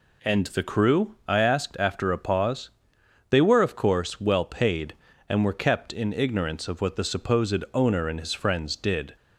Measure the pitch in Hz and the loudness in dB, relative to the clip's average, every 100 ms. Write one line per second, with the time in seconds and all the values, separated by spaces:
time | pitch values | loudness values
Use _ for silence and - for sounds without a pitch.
0 | _ _ 107 104 92 - - - 110 156 | _ _ 0 0 0 -4 -2 2 4 2
1 | 214 - - 104 113 139 - - 98 - | 0 -8 -2 2 2 2 -4 -4 -4 -2
2 | 95 87 - 95 104 135 - _ _ _ | -2 -2 0 0 0 -4 -12 _ _ _
3 | _ _ _ 131 175 240 190 - 104 90 | _ _ _ 4 6 4 4 0 2 2
4 | 87 - 101 95 85 - 117 82 76 - | -2 -2 2 2 0 0 0 0 -6 -12
5 | _ _ _ 104 101 95 147 120 - - | _ _ _ 0 0 0 0 0 -4 -6
6 | 107 101 131 104 80 80 - 87 95 - | -4 -2 -2 -2 -4 -6 -8 -4 -4 -4
7 | - 92 - 117 110 98 - 131 127 95 | -6 -6 0 0 0 -4 -4 0 0 0
8 | 80 80 80 - 104 87 78 - 104 87 | -2 -6 -8 -4 -2 -2 -4 -6 -2 -4
9 | 71 - _ | -6 -16 _